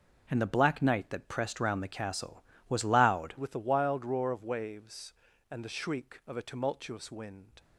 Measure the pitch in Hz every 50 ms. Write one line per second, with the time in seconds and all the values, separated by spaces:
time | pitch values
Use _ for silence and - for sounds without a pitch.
0 | _ _ _ _ _ - 135 120 113 98 - 117 135 147 151 - 139 131 120 104
1 | - _ - 87 - _ - - 117 110 - - 120 107 101 98 95 95 - -
2 | 110 98 92 - - - - - _ - - - - - 127 110 110 107 113 123
3 | 123 113 98 85 80 82 - - 135 - - 127 104 120 135 139 143 143 139 139
4 | 120 120 131 127 127 127 127 107 107 113 120 117 110 107 104 104 107 113 - -
5 | - - _ _ _ _ _ _ _ _ 135 117 113 113 - - - 175 151 127
6 | - _ - - _ - 120 120 117 - - 123 127 135 - - - - 120 104
7 | - - 120 110 110 104 95 98 92 107 - - _ _ _